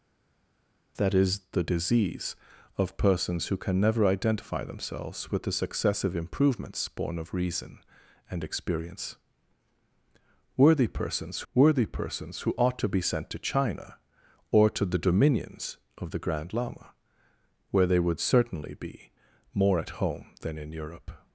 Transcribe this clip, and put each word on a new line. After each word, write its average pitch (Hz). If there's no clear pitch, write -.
That 98
is 95
the 87
disease 90
of 95
persons 90
who 101
can 92
never 110
identify 98
themselves -
with 98
the 98
successive 98
improvements 117
born 85
of 82
reason 90
and 87
experience; 82
worthy 143
persons -
worthy 131
persons -
who 110
ought 123
to 110
be 98
sent 78
to -
China, -
or 107
to -
the 90
dominions 98
of 82
the 85
Grand 80
Lama, -
where 92
they 90
would 85
certainly -
be -
more 98
at -
home 82
than 78
in 78
Europe. 80